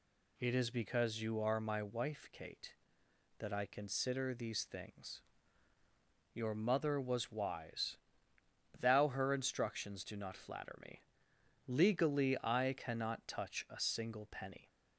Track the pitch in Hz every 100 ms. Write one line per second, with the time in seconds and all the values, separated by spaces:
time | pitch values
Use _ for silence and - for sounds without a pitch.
0 | _ _ _ _ 123 127 117 123 107 123
1 | 117 110 113 110 107 110 110 107 104 110
2 | 139 147 - - 85 82 - - _ _
3 | _ _ _ _ 107 101 104 - 104 -
4 | 127 127 131 120 117 107 - 92 92 -
5 | - - _ _ _ _ _ _ _ _
6 | _ _ _ 117 110 107 110 131 151 143
7 | 127 123 - 107 101 85 80 - - -
8 | _ _ _ _ _ _ _ - 123 135
9 | 147 127 135 139 127 - 110 - 104 98
10 | - 104 98 95 - 50 - - 50 50
11 | _ _ _ _ _ _ - 127 202 180
12 | 160 143 135 127 113 120 131 131 - 113
13 | 113 117 - - 98 - - - - -
14 | 113 110 107 - 98 - - _ _